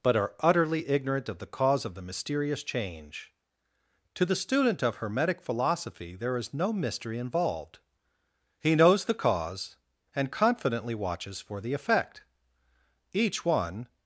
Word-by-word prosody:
but 125 -2 +5
are 100 -2 +1
utterly 160 -1 +4
ignorant 135 -2 0
of 95 -6 -7
the - - -10
cause 135 -1 +2
of 100 -7 -7
the 95 - -11
mysterious 145 +11 -3
change. 85 - -6 0.8
To 180 - +3
the 190 +1 +1
student 230 - +2
of 120 -4 +1
Hermetic 155 - -1
Philosophy 125 - -2
there 125 +6 -3
is 120 - -6
no 185 +10 0
mystery 120 - -3
involved. 125 - -3 0.8
He 155 +1 +4
knows 180 +5 +8
the 230 - +2
cause, 95 - -2 0.4
and 135 -1 -1
confidently 135 - +1
watches 95 -2 -5
for 100 -1 -9
the 120 +6 -4
effect. 140 0 0 0.9
Each 205 -2 +1
one 115 - 0
135 Hz, 145 wpm, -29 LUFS, 105-170 Hz, 0.9 s, knows